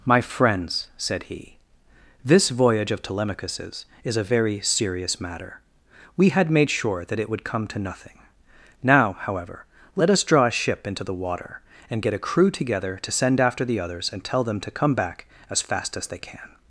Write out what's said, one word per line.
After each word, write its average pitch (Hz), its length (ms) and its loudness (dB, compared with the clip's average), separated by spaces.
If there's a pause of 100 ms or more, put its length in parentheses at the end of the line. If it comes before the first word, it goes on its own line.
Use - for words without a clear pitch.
"My 123 160 6
friends," 101 640 0 (100)
said 90 260 -6
he, - 340 -16 (680)
"this 170 240 6
voyage 117 420 4
of 98 100 -2
Telemachus's 95 840 -6 (180)
is 113 140 -2
a 107 60 0
very 110 360 0
serious 92 640 -2
matter; 87 400 -10 (560)
we 185 120 6
had 160 200 2
made 151 220 4
sure 92 340 -2
that 107 140 -4
it 107 100 -4
would 110 140 -4
come 110 240 -4
to - 120 -8
nothing. - 400 -10 (640)
Now, 123 320 6
however, 90 520 -8 (300)
let 180 140 4
us 202 140 4
draw 143 220 6
a 117 60 2
ship - 360 -4
into 98 160 -6
the 95 100 -6
water, 90 480 -6 (280)
and 113 120 -4
get 107 120 0
a 101 60 -4
crew 185 300 4
together 98 520 -4
to - 100 -8
send 127 280 2
after 127 260 2
the 120 140 -2
others 87 320 -6
and 98 120 -10
tell 127 200 -2
them 107 180 -2
to - 100 -12
come 147 240 2
back 92 320 -6 (220)
as 98 120 -2
fast - 340 -6
as 95 120 -8
they - 120 -12
can." - 360 -18 (140)